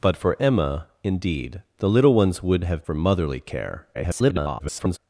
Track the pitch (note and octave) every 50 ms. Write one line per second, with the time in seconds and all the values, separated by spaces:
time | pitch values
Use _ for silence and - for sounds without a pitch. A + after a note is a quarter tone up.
0 | - F#2+ E2+ - - F#2 - - - C#3 C3 F#2+ D2+ C#2+ C#2+ D#2 - _ _ _
1 | - G2+ F#2+ F2+ F#2 F#2 E2 C#2 B1 B1 - F#2 _ _ _ _ G#2 G2 G#2+ B2
2 | C3 C#3+ B2 A2 G2+ F#2+ F2 - F#2+ F2+ F#2 F2+ F2 F2 F2 D2+ _ - D#2 D#2
3 | E2 F#2+ G2 F2+ E2 C#2+ C2+ B1+ - - - B1+ G1+ G1+ G1+ - - _ _ -
4 | - E2+ F2 - A#2+ C#3 F#2 E2+ D2 D2 C2+ A1 - D2+ - - - F#2 F2 -
5 | _